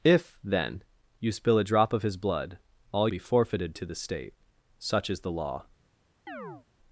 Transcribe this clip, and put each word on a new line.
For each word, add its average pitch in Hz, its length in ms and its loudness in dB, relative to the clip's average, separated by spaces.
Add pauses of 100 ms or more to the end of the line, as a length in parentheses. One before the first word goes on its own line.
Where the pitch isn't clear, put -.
If, 170 300 4 (100)
then, 85 380 -2 (380)
you 117 120 -2
spill 113 280 2
a 104 40 2
drop 107 300 4
of 110 80 0
his 101 160 -2
blood, 90 400 -4 (340)
all 104 160 2
be 90 120 0
forfeited 98 580 0
to - 100 -8
the 85 100 -10
State. 67 380 -8 (440)
Such - 300 -2
is 92 120 -4
the 90 120 -6
Law." 71 340 -6 (1300)